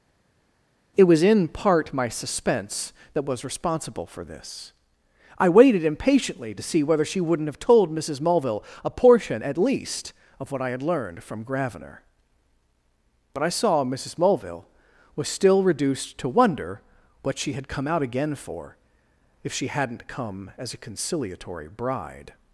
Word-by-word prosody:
It 195 - +10
was 170 -2 +6
in 200 -4 +5
part 170 -4 +1
my 130 -3 -1
suspense 110 - -4 0.2
that 150 -3 -2
was 130 -4 -5
responsible 160 +4 -5
for - - -14
this; - - -14 0.7
I 185 - +4
waited 225 -2 +8
impatiently 155 - 0
to 110 - -12
see 160 -4 0
whether 155 0 +2
she 190 - -4
wouldn't 165 -3 -1
have 140 - -12
told 220 -8 +5
Missus 155 -2 -5
Mulville 155 -11 0 0.2
a 155 - -2
portion 240 - +5
at 140 +1 -5
least - - -2 0.3
of 135 +1 -11
what 135 - -5
I 130 - -3
had 125 +1 -6
learned 140 - -4
from 110 - -12
Gravener. 135 +1 -7 1.3
But 145 - -5
I 160 - +2
saw 175 -5 +2
Missus 130 -1 -7
Mulville 170 - 0 0.5
was - - -4
still 195 0 +4
reduced 135 -6 -1
to - - -4
wonder 250 +2 +1 0.4
what - - -4
she 150 - -4
had 135 0 -10
come 140 +1 -6
out 170 -2 0
again 135 +4 -3
for 135 - -13 0.7
if - - -8
she - - -3
hadn't 120 -1 -5
come 100 -7 -10
as - - -9
a - - -16
conciliatory 75 - -7
bride. 120 +8 -8
150 Hz, 155 wpm, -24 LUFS, 130-175 Hz, 1.3 s, It